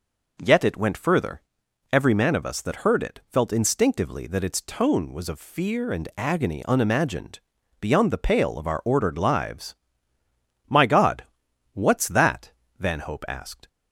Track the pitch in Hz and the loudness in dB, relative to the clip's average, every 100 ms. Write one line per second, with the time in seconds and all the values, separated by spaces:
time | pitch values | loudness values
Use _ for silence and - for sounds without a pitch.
0 | _ _ _ - 90 165 113 - 107 90 | _ _ _ -8 4 4 4 0 -4 0
1 | - 175 - - _ _ _ _ _ 135 | 2 2 0 -12 _ _ _ _ _ 2
2 | 135 104 131 117 67 - - - 202 233 | 4 4 2 0 -4 -8 -8 -2 0 0
3 | - - _ 131 120 113 107 - 247 - | -2 -10 _ 0 0 0 0 2 0 2
4 | 78 65 64 92 90 - - - 254 247 | -4 -6 -4 -2 -2 -4 -10 -2 2 2
5 | 71 67 87 151 - - 190 233 240 185 | -2 -8 -8 -10 -10 -6 -4 -4 -4 -6
6 | 156 - 131 170 107 76 - 127 107 120 | -6 -6 -4 -2 -2 -4 0 2 2 0
7 | 160 80 50 - _ _ _ _ 104 156 | -2 -4 -12 -20 _ _ _ _ 0 2
8 | 220 180 - 226 82 58 78 78 117 135 | 2 0 0 0 0 -4 -4 -4 0 0
9 | 98 73 104 117 57 57 - - _ _ | 0 0 0 0 -4 -10 -16 -18 _ _
10 | _ _ _ _ _ _ _ 143 123 160 | _ _ _ _ _ _ _ 2 6 4
11 | 139 60 - _ _ _ _ - 120 233 | 4 -2 -14 _ _ _ _ -2 0 0
12 | - 90 151 - - _ _ _ 92 78 | 0 2 2 0 -14 _ _ _ -4 -4
13 | - 76 - 64 - - - _ _ | -8 -10 -8 -10 -12 -20 -20 _ _